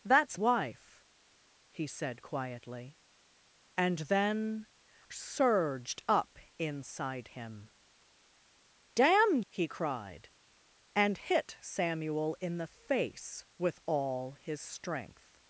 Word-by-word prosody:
"That's 270 -2 +6
wife," 235 +6 0 0.6
he 160 -3 -5
said 130 -3 -6
quietly, 125 0 -8 0.8
and 180 -1 +3
then 215 +6 +1 0.4
surged 165 - +1
up - - +3 0.2
inside 135 -5 -5
him. 110 -3 -12 1.2
"Damn!" 340 - +7
he 175 -3 -1
cried, 125 - -5 0.7
and 205 -2 +5
hit 340 -4 0
Samuel 155 -3 -1
in 170 -2 -4
the 165 - -4
face 275 - -3
with 175 -1 -1
all 135 -4 -1
his 150 +1 -8
strength. - - -8
160 Hz, 95 wpm, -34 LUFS, 135-205 Hz, 1.2 s, Damn